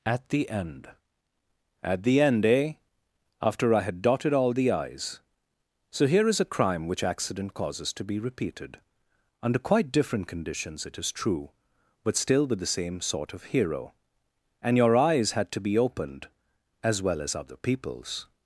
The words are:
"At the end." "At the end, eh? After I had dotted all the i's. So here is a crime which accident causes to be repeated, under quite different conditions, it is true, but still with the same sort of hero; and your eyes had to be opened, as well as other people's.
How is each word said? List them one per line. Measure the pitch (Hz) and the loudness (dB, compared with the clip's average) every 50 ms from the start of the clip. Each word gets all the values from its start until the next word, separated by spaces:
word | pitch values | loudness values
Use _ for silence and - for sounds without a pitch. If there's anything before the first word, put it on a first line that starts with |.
| _ | _
"At | 110 120 123 _ _ | -2 -4 -4 _ _
the | - 147 143 - | -2 -2 -2 -2
end." | 110 104 90 80 69 65 - - - _ _ _ _ _ _ _ _ _ _ _ _ _ _ _ _ _ - | -4 -6 -6 -6 -10 -14 -18 -20 -20 _ _ _ _ _ _ _ _ _ _ _ _ _ _ _ _ _ -2
"At | 87 95 90 | -2 -2 0
the | 98 123 131 139 | 2 4 4 6
end, | 147 143 123 110 104 | 6 6 4 4 4
eh? | 110 120 135 143 156 156 _ _ _ _ _ _ _ _ _ _ _ _ _ | 4 4 4 2 -2 -6 _ _ _ _ _ _ _ _ _ _ _ _ _
After | - 110 - - 127 117 | -2 -2 0 2 2 4
I | 113 107 | 4 4
had | 95 107 90 87 | 2 -2 -6 0
dotted | 95 117 131 131 - 156 143 | 2 2 2 2 0 0 2
all | 135 127 127 | 2 2 2
the | 120 127 131 123 | 2 2 2 2
i's. | 101 82 71 62 65 69 - - - - _ _ _ _ _ _ _ _ _ _ _ _ _ _ | 2 0 -2 -6 -8 -10 -10 -12 -12 -14 _ _ _ _ _ _ _ _ _ _ _ _ _ _
So | - - 147 | 0 2 4
here | 135 160 202 220 | 4 6 4 4
is | 226 202 - | 4 2 2
a | 180 _ - | -2 _ 0
crime | - 120 95 90 82 80 | 0 2 2 2 -2 -2
which | 82 92 - - | -2 -2 -2 -2
accident | 92 87 - - - 98 95 98 98 - | -2 -2 -4 -6 -8 -6 -6 -6 -8 -4
causes | - 98 73 73 - 78 - - | -4 -4 -4 -4 -6 -8 -8 -8
to | - 98 | -8 -8
be | 98 104 | -6 -6
repeated, | 104 110 127 127 - 113 85 - - 71 65 65 - _ _ _ _ _ _ _ _ _ _ _ _ - | -4 -6 -6 -6 -6 -6 -6 -6 -10 -14 -14 -16 -20 _ _ _ _ _ _ _ _ _ _ _ _ -2
under | 120 120 127 | 0 0 0
quite | - - 196 226 202 131 | 2 2 2 2 2 2
different | 131 151 139 - - 107 90 | 2 0 2 2 -2 -4 -4
conditions, | - - 85 78 80 73 - - 85 78 71 - | -6 -8 -8 -6 -6 -8 -8 -8 -10 -10 -10 -12
it | 78 - | -12 -10
is | - 85 - | -8 -8 -8
true, | - - - 117 90 73 71 - _ _ _ _ _ _ _ _ _ _ _ | -8 -4 -2 -2 -2 -2 -4 -10 _ _ _ _ _ _ _ _ _ _ _
but | 110 - | -2 -2
still | - - - 131 139 147 | -2 2 2 2 2 2
with | 131 120 92 | 0 -2 -4
the | 87 - - | -2 -4 -4
same | - 87 87 92 90 | -4 -4 -6 -6 -6
sort | - - - 78 76 - - | -6 -6 -4 -6 -6 -8 -10
of | 90 - - - | -16 -10 -2 0
hero; | 135 104 82 76 67 62 67 _ _ _ _ _ _ _ _ _ _ _ _ _ _ | 0 0 0 -2 -6 -6 -10 _ _ _ _ _ _ _ _ _ _ _ _ _ _
and | - 117 123 | 0 2 4
your | 123 120 117 117 | 6 6 6 6
eyes | 120 143 165 165 135 110 - - | 6 6 4 4 2 2 0 0
had | 113 101 - | -2 -4 -2
to | - 110 | -4 -4
be | 98 104 101 | -2 2 2
opened, | 110 123 123 _ - 82 69 67 67 - - _ _ _ _ _ _ _ _ _ _ | 2 2 2 _ -6 -8 -8 -8 -14 -16 -18 _ _ _ _ _ _ _ _ _ _
as | - 117 110 95 95 | 0 0 0 2 0
well | 95 85 76 | 0 0 0
as | 73 - - | -4 -4 -6
other | 76 67 65 65 | -6 -8 -10 -16
people's. | _ - 123 131 131 - 78 62 62 67 - - - - _ _ _ _ | _ -2 -2 -2 -2 -2 -8 -8 -8 -10 -12 -12 -12 -12 _ _ _ _